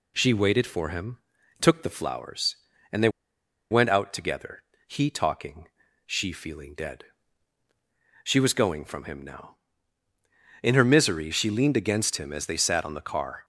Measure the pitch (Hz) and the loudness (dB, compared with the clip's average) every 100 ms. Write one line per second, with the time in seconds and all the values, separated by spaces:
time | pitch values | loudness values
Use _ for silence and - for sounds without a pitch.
0 | _ - 135 110 101 107 120 90 80 87 | _ 0 2 4 4 2 0 -4 -6 -6
1 | 104 120 _ _ _ _ - 165 - - | -8 -14 _ _ _ _ 2 2 -6 -6
2 | 73 62 - - - - _ _ _ 104 | -6 -6 -12 -6 -8 -8 _ _ _ 2
3 | 110 - _ _ _ _ _ 113 117 98 | 2 0 _ _ _ _ _ 4 6 4
4 | - - 82 69 - - _ _ _ - | 2 -8 -6 -6 -10 -18 _ _ _ -2
5 | 143 - 78 76 71 76 85 _ _ _ | -2 0 -2 -2 -12 -16 -20 _ _ _
6 | _ - 98 80 80 76 71 73 76 65 | _ -6 -6 -8 -12 -14 -16 -10 -10 -10
7 | - _ _ _ _ _ _ _ _ _ | -20 _ _ _ _ _ _ _ _ _
8 | _ _ - 135 131 - 104 76 73 76 | _ _ 0 2 2 2 0 -2 -10 -12
9 | 73 69 69 67 - _ _ _ _ _ | -10 -12 -14 -16 -20 _ _ _ _ _
10 | _ _ _ _ _ - 117 131 123 151 | _ _ _ _ _ -2 4 6 8 6
11 | 147 82 78 - 110 104 147 120 95 107 | 6 -2 -4 -2 -2 0 2 2 0 0
12 | 107 - 71 73 - 80 - 85 78 73 | -2 -4 -8 -8 -6 -2 0 0 -2 -10
13 | - 78 67 64 | -6 -4 -4 -10